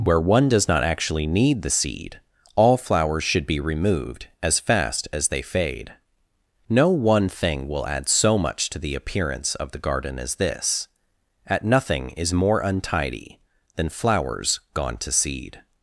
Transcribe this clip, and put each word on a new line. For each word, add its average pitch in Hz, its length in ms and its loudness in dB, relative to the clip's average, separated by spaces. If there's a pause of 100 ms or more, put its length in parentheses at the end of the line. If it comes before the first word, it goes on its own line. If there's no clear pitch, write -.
Where 85 160 4
one 110 300 6
does 110 180 4
not 78 160 2
actually 78 440 -2
need 110 340 2
the 73 80 -4
seed - 500 -4 (360)
all 120 220 6
flowers 80 460 0
should 76 240 0
be 78 120 0
removed 78 680 -2 (160)
as 82 160 2
fast 82 540 0
as 76 160 -2
they 69 120 -4
fade. 67 520 -4 (760)
No 131 200 4
one 110 400 4
thing 73 380 -4
will 71 200 -4
add 69 200 -6
so 110 300 4
much 80 320 -2
to - 100 -10
the 73 160 -6
appearance 69 600 -4
of - 160 -8
the - 80 -12
garden 67 400 -2
as 62 160 -6
this, - 520 -2 (600)
at 98 180 -2
nothing 101 460 0
is 85 220 -4
more 95 280 2
untidy 80 760 -4 (360)
than 82 140 -2
flowers 67 720 -2 (120)
gone 65 240 -4
to - 140 -8
seed. 67 500 -4 (220)